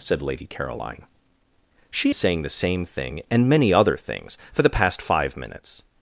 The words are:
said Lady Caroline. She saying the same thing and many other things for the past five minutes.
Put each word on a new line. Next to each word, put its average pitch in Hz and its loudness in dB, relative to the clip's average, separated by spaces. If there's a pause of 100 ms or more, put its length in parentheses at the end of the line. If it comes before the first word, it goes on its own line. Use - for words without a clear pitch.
said 78 -2
Lady 67 -6
Caroline. 57 -10 (840)
She - 0
saying 87 0
the 71 -6
same 90 -2
thing 65 -8 (100)
and 120 4
many 139 4
other 90 4
things - -10 (140)
for - 0
the - 6
past - 2
five 71 0
minutes. - -14 (200)